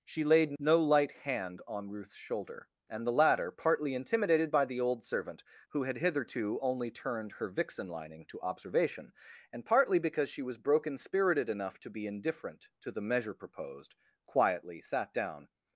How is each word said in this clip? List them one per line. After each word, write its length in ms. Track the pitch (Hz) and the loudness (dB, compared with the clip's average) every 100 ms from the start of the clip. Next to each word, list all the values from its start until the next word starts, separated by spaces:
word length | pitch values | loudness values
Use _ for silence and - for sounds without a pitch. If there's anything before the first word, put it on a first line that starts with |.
She 200 | - - | -6 -2
laid 320 | 151 160 156 143 | 6 6 6 2
no 240 | 143 165 | 4 6
light 280 | 156 147 143 | 8 6 4
hand 500 | - 143 120 92 90 - | -2 -4 -2 -4 -8 -8
on 220 | 104 101 | -8 -6
Ruth's 260 | 104 98 | -10 -10
shoulder; 540 | - - 110 90 64 - _ _ | -16 -4 -4 -4 -12 -16 _ _
and 160 | 110 | -4
the 80 | 117 | 0
latter, 380 | 123 156 117 87 | 4 4 4 0
partly 420 | - 160 160 147 | -2 0 2 0
intimidated 560 | 127 131 226 196 160 160 | -4 -2 0 4 2 4
by 160 | 147 | 2
the 160 | 131 123 | 2 2
old 220 | 123 120 | 0 0
servant, 400 | - 113 85 82 _ - _ | -2 -4 -4 -12 _ -20 _
who 140 | 147 | -2
had 160 | 131 123 | -2 0
hitherto 580 | 170 147 120 127 104 117 | 0 0 -4 -2 -2 0
only 300 | 131 127 120 | -2 -2 -6
turned 440 | 117 135 117 107 | -6 -6 -4 -6
her 160 | - 104 | -6 -4
vixen 380 | 95 175 - 95 | -2 -4 -4 -6
lining 380 | 82 78 80 | -6 -8 -12
to 160 | 80 92 | -14 -6
observation, 720 | 92 92 95 139 170 - - _ - - - | -6 -6 -2 0 0 -4 -16 _ -20 -20 -14
and 100 | 123 | -14
partly 360 | - 247 269 185 | 2 2 4 2
because 280 | 160 151 139 | 2 -2 -4
she 140 | - | -4
was 160 | 127 113 | -8 -4
broken 400 | 139 151 151 135 | 2 2 2 -6
spirited 520 | - 190 190 151 113 | -2 2 2 2 0
enough 300 | 101 95 - | -2 -4 -6
to 100 | - | -10
be 160 | 104 104 | -6 -6
indifferent 640 | 101 127 - 90 80 - _ | -2 -4 -4 -10 -12 -20 _
to 120 | 131 | -8
the 100 | 104 | -6
measure 340 | 104 123 110 | -2 -2 -2
proposed, 600 | 92 87 - 71 69 - - _ _ | -10 -12 -10 -10 -10 -16 -20 _ _
quietly 560 | - 135 107 90 85 82 | -2 4 4 2 -6 -12
sat 320 | - 131 101 | -4 -4 -2
down. 360 | 123 98 76 71 _ _ | -4 -4 -8 -16 _ _